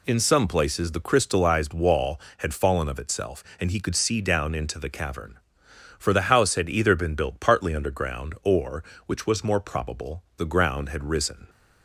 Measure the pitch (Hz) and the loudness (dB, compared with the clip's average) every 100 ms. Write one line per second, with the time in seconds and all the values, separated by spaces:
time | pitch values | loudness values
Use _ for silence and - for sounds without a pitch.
0 | - 117 - 151 98 85 73 - 82 80 | 0 0 4 4 4 0 0 -2 -4 -4
1 | - 139 - 98 87 80 76 80 87 76 | 2 2 4 2 4 2 -2 0 2 4
2 | 65 78 - - 80 - 95 90 76 65 | 0 -6 -14 -8 -8 0 2 2 -2 -6
3 | 60 - 55 - - - 90 98 - 90 | -6 -6 -8 -12 -20 -6 -4 -2 -2 -2
4 | - 117 98 82 76 80 76 80 71 - | 0 -2 0 0 0 -4 -4 -6 -10 -8
5 | 73 65 52 - _ _ _ - - - | -8 -8 -14 -20 _ _ _ -20 -20 -4
6 | - 98 87 127 101 - 76 98 107 87 | 2 2 6 4 4 0 0 2 4 4
7 | 85 76 69 - - 113 90 78 71 65 | 2 -2 -4 0 2 4 2 -2 -4 -4
8 | 67 62 73 - 101 90 64 73 - - | -6 -6 -10 -4 2 2 0 -8 -10 -18
9 | - - - 107 107 101 - 67 62 62 | -8 -4 -2 -2 0 -2 -2 -6 -6 -8
10 | 62 87 _ - 82 87 85 67 71 73 | -8 -10 _ -8 0 2 2 0 -6 -6
11 | 73 78 71 - - _ _ _ | -2 -2 -2 -8 -20 _ _ _